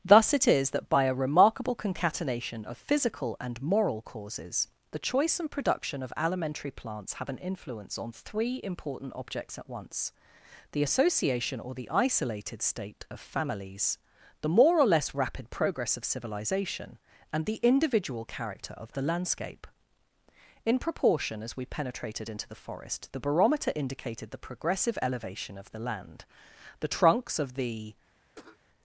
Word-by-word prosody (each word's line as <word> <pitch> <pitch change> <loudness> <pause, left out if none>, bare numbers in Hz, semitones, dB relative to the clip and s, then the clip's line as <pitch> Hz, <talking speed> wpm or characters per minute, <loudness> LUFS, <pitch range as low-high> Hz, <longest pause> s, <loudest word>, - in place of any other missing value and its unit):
Thus 210 +8 +10
it 280 - +5
is 135 -1 +6
that, - - -3
by 135 - +5
a 130 - +3
remarkable 175 - +5
concatenation 155 - -2
of 120 - -9
physical 235 - 0
and 125 -1 -6
moral 185 - +2
causes, 105 -7 -3 0.2
the - - -6
choice 290 +7 +2
and 320 -3 -3
production 160 - -1
of 130 - -7
alimentary 155 -4 -1
plants 105 -5 -7
have - - -7
an 130 - -4
influence 150 - -7
on 115 - -6
three 225 - -3
important 145 -8 -6
objects - - -7
at - - -14
once; - - -4 0.6
the 145 - 0
association 140 - +3
or 125 +3 -8
the 125 -3 -9
isolated 125 - +1
state - - -2
of - - -10
families, 95 0 -2 0.4
the 155 - 0
more 270 - +8
or 280 - +8
less 160 -7 +3
rapid 130 -3 -3
progress 130 - +1
of 120 - -6
civilization, 125 - -3 0.3
and 155 +1 -1
the 215 0 -2
individual 240 - +3
character - - -7
of 110 +1 -12
the 135 - -4
landscape. 170 +5 -2 1.0
In 230 +3 +4
proportion 155 - +1
as 115 +3 -8
we 125 - -4
penetrated 120 -6 -6
into 105 -1 -6
the - - -13
forest, - - -8
the - - -6
barometer 175 - +3
indicated 130 -6 -5
the - - -10
progressive 180 - -1
elevation 110 -6 -4
of 100 - -15
the 110 - -10
land. 110 -4 -7 0.6
The - - -2
trunks 205 +6 +4
of 135 -4 -3
the 110 -5 -5
135 Hz, 150 wpm, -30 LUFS, 115-195 Hz, 1.0 s, Thus